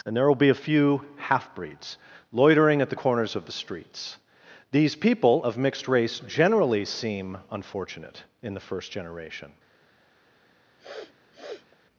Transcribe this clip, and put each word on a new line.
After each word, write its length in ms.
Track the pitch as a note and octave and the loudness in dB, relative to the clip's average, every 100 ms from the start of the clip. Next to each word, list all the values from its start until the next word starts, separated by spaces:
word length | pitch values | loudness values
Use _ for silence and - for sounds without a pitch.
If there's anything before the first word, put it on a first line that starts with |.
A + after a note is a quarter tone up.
And 100 | A2 | -4
there 120 | A2+ C#3 | 2 2
will 80 | |
be 140 | C3 C#3+ | 6 4
a 60 | |
few 480 | B2+ - D3+ C#3+ C#3 - - | 4 2 2 4 2 -4 -14
half 360 | - C3 - | -2 -2 -2
breeds 440 | - E2 D2 - - - - _ | -12 -12 -12 -18 -18 -20 -20 _
loitering 500 | A2 D3 D#3 D#3 D3 | 4 6 6 4 4
at 80 | B2+ | 0
the 60 | |
corners 420 | - C3+ A#2+ G#2+ | -2 0 0 -2
of 120 | G#2 - | -6 -10
the 60 | |
streets. 680 | - - F2 - - - - _ _ - - _ | -14 -12 -14 -12 -16 -16 -16 _ _ -20 -20 _
These 260 | C#3 D3+ - | 2 2 2
people 480 | G#3+ A#3 B2 C#3 | 0 4 4 4
of 140 | B2 A2+ | 0 0
mixed 320 | C3+ - - | -2 -2 0
race 320 | B2+ A#2 - | 0 0 -6
generally 640 | A2+ B2+ F3 A3 D3 G#2+ | -8 0 2 4 2 0
seem 540 | G2 - A2+ G2 F#2+ F#2+ - | -2 -6 -6 -6 -8 -12 -12
unfortunate 720 | G#2+ - G2+ F2+ - D#2+ - - _ | -12 -10 -10 -10 -14 -18 -20 -20 _
in 120 | A2 | -12
the 80 | F#2+ | -12
first 280 | - F#2 - | -10 -10 -10
generation. 640 | G2+ E2+ E2+ D#2+ - D2 _ _ _ _ _ _ _ _ _ _ _ _ _ - - - _ _ _ - G#4+ _ _ _ | -12 -12 -14 -14 -16 -18 _ _ _ _ _ _ _ _ _ _ _ _ _ -18 -18 -18 _ _ _ -16 -16 _ _ _